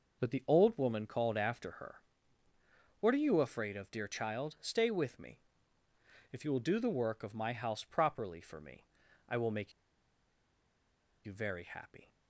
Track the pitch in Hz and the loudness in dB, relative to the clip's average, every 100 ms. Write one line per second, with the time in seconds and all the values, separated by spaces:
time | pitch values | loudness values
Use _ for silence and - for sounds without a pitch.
0 | _ _ 123 113 - 160 220 220 131 110 | _ _ -2 -2 4 6 6 4 0 0
1 | 107 - 117 107 104 120 87 - - - | -2 0 0 2 0 -2 -10 -10 -16 -16
2 | _ _ _ _ _ _ _ - _ _ | _ _ _ _ _ _ _ -20 _ _
3 | 214 277 302 185 127 - 107 101 98 113 | 4 4 4 4 4 -2 -4 -6 -8 -6
4 | 104 - 110 113 151 - - - 233 196 | -6 -4 -4 -4 -6 -6 -2 2 2 2
5 | 135 - 64 - _ _ _ _ _ _ | -2 -4 -18 -18 _ _ _ _ _ _
6 | - - - 127 151 131 117 220 240 135 | -20 -20 -16 -8 -2 0 2 2 2 2
7 | 113 110 107 107 110 120 117 107 - - | 0 -2 -8 -4 -4 -2 -4 -4 -2 2
8 | 156 135 104 85 - 78 73 64 _ _ | 2 2 -8 -8 -14 -14 -14 -18 _ _
9 | _ - - 120 117 107 101 - _ _ | _ -20 -6 -2 0 -2 -6 -14 _ _
10 | _ _ _ _ _ _ _ _ _ _ | _ _ _ _ _ _ _ _ _ _
11 | _ _ 104 98 107 87 85 85 - - | _ _ -14 -6 -4 -4 -10 -14 -14 -20
12 | - _ | -20 _